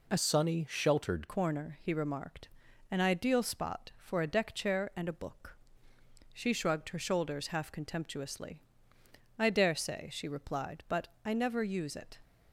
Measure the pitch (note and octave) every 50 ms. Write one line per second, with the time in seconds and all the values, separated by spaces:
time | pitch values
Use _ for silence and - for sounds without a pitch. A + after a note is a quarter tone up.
0 | _ - G#3 F3 - - - D3+ D#3 E3 E3 E3 D#3+ - - - - D#3 D3 D3
1 | - - A#2 D#2 - - - G3 F#3 E3 D3+ D3 D3+ E3 D3+ - - F#3 E3 D#3
2 | D3+ D3 C#3+ C3+ - - _ - - - - - - - - - - - G3 F#3
3 | F#3 F#3 F#3 F3 - B3+ C4 B3 A#3 - - - D#3+ D#3+ - - - - - -
4 | - - - F3 D#3+ D3+ - G#3+ A3 - - - - G#3 F#3+ F#3+ G3+ - - F#3
5 | F3 F3 E3 - - - - - - - - - - - - - - - - -
6 | - - - - - - - - - A#3+ A3+ - - F3 D#3 D#3 D3+ - - E3
7 | - - G3 F3 E3 D3 D3 C#3+ - - F3 D#3+ D3+ - - E3 D3+ - - E3
8 | D#3 - - D3 C#3 C#3 - - - - E3 D3+ - _ _ - - _ - -
9 | - - - - - - - - A3 A3+ F#3+ G#3 G3 F3 D#3 - - - - -
10 | - D3 - - - D3+ C#3+ C3+ - - D3+ C#3 C3+ D#3 - - - - E3+ F3
11 | - - - - _ G#3+ A3 A#3 A#3+ B3 A#3 A#3 A3 G3 F#3+ F#3+ D#3+ C#3+ - -
12 | - - - - - - _ _ _ -